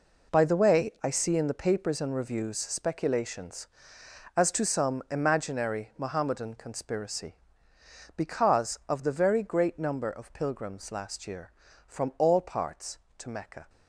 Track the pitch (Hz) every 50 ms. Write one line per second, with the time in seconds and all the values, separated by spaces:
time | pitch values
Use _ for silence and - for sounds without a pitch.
0 | _ _ _ _ _ _ - 156 160 156 175 175 214 214 170 156 - 226 _ _
1 | - 135 135 - - 175 170 165 151 143 139 - - 185 190 190 - 170 151 -
2 | 156 135 135 131 123 120 120 113 110 110 107 - - - - - - 165 160 -
3 | - 143 127 120 117 - - - 90 87 - - - _ _ _ - - - -
4 | - - - - - - _ 170 180 180 - - 220 - - 170 143 131 131 131
5 | - _ 143 143 147 156 156 160 - - 139 123 117 113 110 110 107 - _ -
6 | 135 127 - 156 151 139 127 - 117 113 113 - - 120 117 - - - 117 107
7 | 104 101 - - - 80 - _ _ _ _ _ _ _ _ _ - - - -
8 | - - _ - 160 - - - 240 208 143 117 117 - - - _ - 147 139
9 | 135 147 139 160 180 190 214 226 208 - - 170 175 170 - - 156 147 139 135
10 | 120 110 - - 117 - - - 156 139 127 - 117 101 95 92 - - 107 101
11 | 98 98 - - - 107 95 90 85 - _ _ _ - - - _ _ - -
12 | 135 131 - - 156 165 175 185 180 - - 113 85 73 - _ - - - -
13 | _ _ _ - - 127 113 107 92 _ - - 82 _ _ _ _